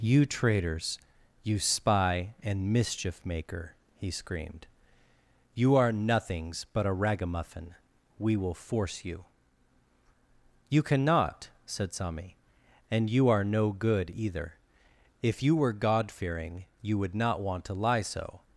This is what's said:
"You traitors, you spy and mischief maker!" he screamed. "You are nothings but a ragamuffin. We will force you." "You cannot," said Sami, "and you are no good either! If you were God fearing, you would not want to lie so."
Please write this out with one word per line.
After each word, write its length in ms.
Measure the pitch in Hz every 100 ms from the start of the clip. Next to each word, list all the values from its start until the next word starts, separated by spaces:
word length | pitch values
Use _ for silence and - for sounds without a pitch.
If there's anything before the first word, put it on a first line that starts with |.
"You 220 | 113 139
traitors, 720 | 143 - 120 104 85 80 - - _ _ _ _
you 160 | 107 104
spy 720 | - - - 101 92 90 92 -
and 320 | 110 98 95
mischief 500 | 117 113 - 92 -
maker!" 520 | 90 82 - 87 82 _ _
he 160 | _ 98
screamed. 560 | - - 87 78 80 - _ _ _ _ _ _ _ _
"You 220 | 117 127
are 160 | 135 120
nothings 760 | 107 110 113 - 85 82 85 -
but 140 | 110 98
a 40 |
ragamuffin. 840 | 92 104 104 90 85 82 85 82 - _ _ _ -
We 180 | 107
will 200 | 107 92
force 500 | 85 - 117 95 -
you." 200 | 90 85 - _ _ _ _ _ _ _ _ _ _ _ _ _ _
"You 120 | 147
cannot," 680 | - 139 139 165 87 - - _ -
said 260 | - 98
Sami, 460 | - 90 80 90 _ _ _ _ _ _
"and 200 | 113 110
you 180 | 123 127
are 160 | 107
no 300 | 101 107 107
good 360 | 98 113 104 85 87
either! 380 | 107 85 80 - _ _ _ _ _ _
If 220 | 117 -
you 140 | 131 160
were 160 | 135
God 400 | 104 110 110 107
fearing, 540 | - 90 82 82 90 92 _
you 160 | 104 104
would 200 | 98 104
not 240 | 117 90
want 240 | 98 90
to 100 | -
lie 280 | 95 113 120
so." 400 | 95 - - - _